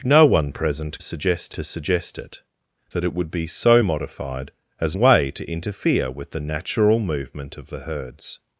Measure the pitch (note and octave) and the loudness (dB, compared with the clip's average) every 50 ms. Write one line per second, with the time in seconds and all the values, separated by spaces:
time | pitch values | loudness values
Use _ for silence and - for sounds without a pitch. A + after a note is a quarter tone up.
0 | - B2+ C#3 D#3 D#3+ C3+ G2+ D#2+ D2+ C#2+ C#2 - D#2 D#2 D2 D2 D#2 D2+ D2+ - | 2 6 8 8 8 8 6 4 2 0 -2 -2 -2 -2 0 -2 -6 -8 -8 -8
1 | - - - D2+ - F#2+ F2 E2 - - - - D#2 - - E2+ D2+ - F2+ F2 | -8 -8 -8 -2 0 0 0 0 -4 -10 -8 -8 -8 -6 -6 -6 -2 0 0 0
2 | - - - - - - - - _ _ _ _ _ _ _ _ _ _ - F2+ | -2 -6 -12 -12 -12 -12 -18 -20 _ _ _ _ _ _ _ _ _ _ -4 -2
3 | E2 F2 D2 F2 F2 D#2+ - F2 E2 D#2+ - - - A#2+ A#2+ A#2+ A2+ F#2 D#2+ D2+ | -2 -2 -2 -2 -4 -2 -2 -4 -4 -4 -6 0 4 6 6 6 6 2 0 -2
4 | D2+ - - - - C2+ C2 C2+ C2+ - _ _ _ _ _ _ E2 D#2+ D#2+ F#2+ | -4 -8 -8 -10 -8 -6 -6 -8 -8 -10 _ _ _ _ _ _ -4 -2 0 4
5 | A2+ C3 B2 E2+ C#2+ C#2 - - - - E2 E2 - G#2+ G2 - - E3+ C#3+ F2 | 4 6 6 6 4 0 -4 -8 -8 -6 -6 -6 -6 -6 -8 -2 -2 0 0 2
6 | C2+ C2 C2 C#2+ C#2+ _ - D#2+ D2 D2+ D#2 D2 - - - A2 G#2+ G#2 A2 A#2 | 0 -2 -6 -8 -12 _ -8 -6 -4 -4 -4 -4 -6 -4 0 2 4 4 4 2
7 | A2 F2 D#2 C#2+ C#2 - _ D2 C#2+ C2+ - D2 C#2 - D#2 C#2 C2+ E2 D#2+ D2 | 0 -2 -2 -4 -4 -6 _ -12 -10 -10 -12 -14 -12 -10 -12 -10 -8 -6 -6 -6
8 | C2 B1+ - - - - - - _ _ _ | -6 -8 -12 -14 -14 -14 -14 -14 _ _ _